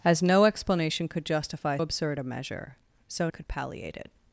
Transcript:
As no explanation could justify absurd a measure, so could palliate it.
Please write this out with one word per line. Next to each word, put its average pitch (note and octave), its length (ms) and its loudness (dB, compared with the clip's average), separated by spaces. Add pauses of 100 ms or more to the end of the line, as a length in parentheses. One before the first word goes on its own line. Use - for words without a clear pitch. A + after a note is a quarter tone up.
As E3+ 200 4
no F#3+ 220 8
explanation E3+ 640 0
could D#3 180 -6
justify D3+ 540 -2
absurd D3+ 400 -2
a C#3 40 -6
measure, B2+ 520 -8 (320)
so E3+ 240 -2
could - 160 -16
palliate - 480 -8
it. - 160 -14 (200)